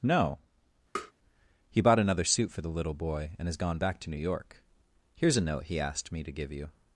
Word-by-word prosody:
"No. - - +3 1.3
He - - +3
bought 115 -1 +9
another 95 -4 +3
suit - - +5
for - - -8
the 85 - -5
little 80 -2 -3
boy, 75 +1 -4
and 85 - -6
has 85 -3 -3
gone 85 -1 -2
back 95 +1 -1
to 80 - -8
New 75 - -6
York. 85 +5 -5 0.5
Here's 165 -2 +4
a - - +5
note 75 -4 -2
he 85 0 -4
asked 75 0 -3
me 80 -2 -5
to - - -10
give 75 0 -7
you." 75 +1 -9
80 Hz, 215 wpm, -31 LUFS, 75-90 Hz, 1.3 s, bought